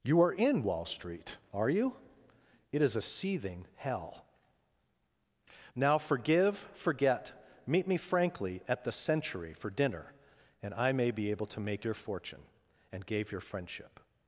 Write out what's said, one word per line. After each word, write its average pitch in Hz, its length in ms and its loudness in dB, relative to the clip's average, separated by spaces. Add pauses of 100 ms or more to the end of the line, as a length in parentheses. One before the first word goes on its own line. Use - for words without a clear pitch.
You 156 180 6
are 170 120 6
in 220 300 2
Wall 85 220 0
Street, - 520 -10 (160)
are 107 160 2
you? 233 260 2 (760)
It 147 100 2
is 123 140 4
a 110 60 2
seething 98 760 -4
hell. 104 500 -6 (1500)
Now, 143 220 4
forgive, 156 760 2
forget; 135 600 0 (340)
meet 175 200 2
me 185 100 2
frankly 160 720 0
at 127 160 -2
the 117 80 -2
Century 98 600 -2
for 104 160 -8
dinner, 101 440 -2 (480)
and 101 120 -8
I 120 180 0
may 123 200 2
be 104 200 -2
able 104 160 -2
to - 120 -10
make 104 260 -4
your 113 120 -2
fortune - 480 -10 (480)
and 95 140 -10
gave 107 260 -2
your 95 100 -6
friendship. - 580 -12 (280)